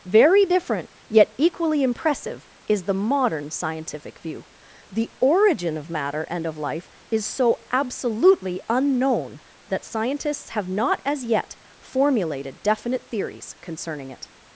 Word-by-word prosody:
Very 305 - +7
different 360 -1 0 0.2
yet 215 -1 +6
equally 315 -1 +2
impressive 265 +3 -2 0.2
is 210 -3 +1
the 195 - 0
modern 200 - 0
scientific 155 -2 -6
view. 160 - -9 0.5
The 225 +3 -2
origin 275 - +4
of 155 +2 -10
matter 150 0 -3
and 170 -1 -5
of 160 -1 -5
life 150 +3 -5 0.2
is 220 -2 0
so 240 -1 +2
absolutely 250 - +2
unknown 260 +2 +1 0.3
that - - -3
scientists 275 +6 -3
have 210 -5 -4
not 205 +7 0
as 280 -1 -1
yet 230 -2 -1 0.2
formulated 180 - -1
definite 225 +4 -1
theories 215 -4 -6
concerning 160 -5 -8
it. 130 - -13
220 Hz, 130 wpm, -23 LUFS, 165-275 Hz, 0.5 s, Very